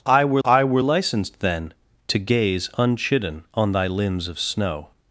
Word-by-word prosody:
I 135 +2 +6
were 135 -1 +2
I 130 +2 +6
were 130 -1 +2
licensed 135 - 0
then 80 -4 -3 0.3
To 115 - +1
gaze, 100 -3 0
unchidden, 120 - 0
on 110 -3 0
thy 95 -1 0
limbs 95 -2 -3
of 85 -3 -11
snow. - - -3
110 Hz, 165 wpm, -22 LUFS, 95-130 Hz, 0.3 s, I